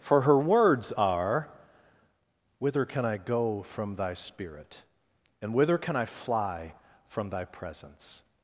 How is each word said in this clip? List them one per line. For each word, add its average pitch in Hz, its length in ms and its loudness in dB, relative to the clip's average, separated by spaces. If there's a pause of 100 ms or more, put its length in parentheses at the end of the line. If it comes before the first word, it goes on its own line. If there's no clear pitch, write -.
For 143 200 4
her 139 160 6
words 160 540 4
are: 101 580 0 (1080)
Whither 135 280 0
can 127 200 -2
I 107 120 0
go 113 440 -2
from 101 340 -6
Thy 92 180 -4
Spirit, 80 720 -14 (580)
and 110 120 -6
whither 127 240 4
can 170 180 -4
I 120 100 0
fly 92 680 -4 (340)
from 104 220 -6
Thy 92 140 -6
Presence? - 800 -16 (200)